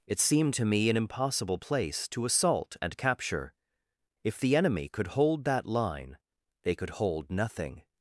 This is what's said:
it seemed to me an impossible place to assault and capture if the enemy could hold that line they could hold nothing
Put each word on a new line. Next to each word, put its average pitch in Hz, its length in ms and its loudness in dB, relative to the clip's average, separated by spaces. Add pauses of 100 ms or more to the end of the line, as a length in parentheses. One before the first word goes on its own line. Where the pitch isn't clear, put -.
it 104 120 -2
seemed 147 360 4
to 120 100 0
me 107 240 4
an 113 80 4
impossible 113 600 0
place 90 540 -4
to 120 160 -4
assault 135 560 2
and - 140 -4
capture 90 580 -2 (720)
if 107 160 -2
the 135 160 4
enemy 113 320 2
could 98 200 -4
hold 147 360 2
that 135 220 0
line 82 520 -4 (500)
they 87 80 2
could - 140 -6
hold 80 420 -2
nothing 90 520 -4 (180)